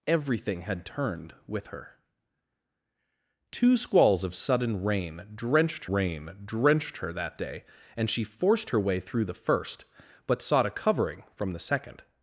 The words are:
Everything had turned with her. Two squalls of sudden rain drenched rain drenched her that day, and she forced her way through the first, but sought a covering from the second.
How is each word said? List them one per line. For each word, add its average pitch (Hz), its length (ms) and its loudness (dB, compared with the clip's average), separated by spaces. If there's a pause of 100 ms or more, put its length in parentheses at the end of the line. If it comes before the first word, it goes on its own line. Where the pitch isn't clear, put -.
Everything 131 540 0
had 90 240 -4
turned 85 500 -4 (120)
with 101 200 -6
her. - 280 -14 (1600)
Two 247 260 4
squalls 117 460 6
of 90 100 -2
sudden 117 500 0
rain 98 520 -2
drenched 147 540 0
rain 92 540 -2
drenched 139 520 2
her 85 140 -6
that 85 260 -8
day, 76 260 -8 (320)
and 113 140 0
she 117 140 -2
forced 208 460 0
her 117 100 2
way 95 200 0
through 110 260 -2
the 90 80 -6
first, - 500 -2 (420)
but 127 160 0
sought 131 240 2
a 101 60 -4
covering 98 520 -2 (120)
from 95 160 -2
the 85 80 -6
second. - 440 -6 (180)